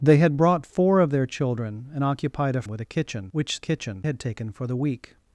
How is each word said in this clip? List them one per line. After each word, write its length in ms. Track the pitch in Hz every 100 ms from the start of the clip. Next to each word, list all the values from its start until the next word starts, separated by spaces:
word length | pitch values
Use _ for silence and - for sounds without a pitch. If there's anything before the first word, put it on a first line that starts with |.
They 140 | 139 147
had 180 | 165
brought 300 | 147 170 175
four 340 | - - 185 190
of 120 | 165
their 160 | 139 127
children 640 | - 135 120 113 107 127
and 100 | 147
occupied 520 | 139 139 147 - 139
a 80 | 127 104
with 140 | 110
a 100 | 113
kitchen, 380 | - 147 117 95
which 300 | 151 147 -
kitchen 380 | - 156 - 95
had 180 | 151 135
taken 320 | 123 110 113
for 160 | - 123
the 80 | 127
week. 400 | 147 123 - _ _